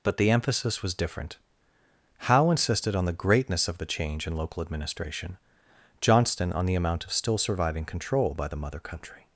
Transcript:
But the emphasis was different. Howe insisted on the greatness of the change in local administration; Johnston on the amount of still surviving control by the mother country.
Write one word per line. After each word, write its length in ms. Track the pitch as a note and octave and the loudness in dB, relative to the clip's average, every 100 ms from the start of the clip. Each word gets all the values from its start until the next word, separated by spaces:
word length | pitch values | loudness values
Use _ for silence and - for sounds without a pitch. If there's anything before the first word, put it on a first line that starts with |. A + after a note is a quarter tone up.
But 140 | G#2 - | 0 2
the 140 | G#2 | 4
emphasis 500 | A#2 B2 A#2+ A#2 - | 4 2 -2 -2 -4
was 120 | F#2+ | -6
different. 440 | F2+ E2 - C2+ - _ _ _ _ _ _ _ _ | -2 -4 -4 -10 -12 _ _ _ _ _ _ _ _
Howe 340 | - B2+ D#3+ | 4 6 6
insisted 440 | D#3+ - A2 A2 | 2 2 0 0
on 100 | G2 | 0
the 80 | F2 | 0
greatness 540 | E2+ F#2+ A2+ C3 F2 - | 0 4 4 4 -2 -2
of 100 | E2 | -4
the 80 | |
change 420 | D#2+ - D#2 D2+ - | -6 -4 -4 -4 -4
in 80 | |
local 260 | D#2+ D#2+ - | -4 -4 -6
administration; 760 | E2 D#2 D2+ - D#2+ - F2+ F2+ _ _ _ _ _ _ | -6 -6 -6 -6 -8 -8 -10 -12 _ _ _ _ _ _
Johnston 500 | - A2+ A#2 - F2+ | 6 6 6 0 -2
on 120 | D#2+ | 0
the 100 | F2+ | 0
amount 280 | F2+ E2+ E2+ | 2 2 -2
of 80 | - | -2
still 260 | - - A2 | -4 0 0
surviving 480 | - F#2 E2 D#2+ | 0 0 0 -2
control 480 | D#2 F2 - C3+ G2+ | -6 -6 -2 0 0
by 140 | D2 C#2+ | -2 -4
the 80 | |
mother 240 | D2 D2 D2 | -4 -6 -8
country. 480 | - D#2 - - _ | -10 -12 -12 -18 _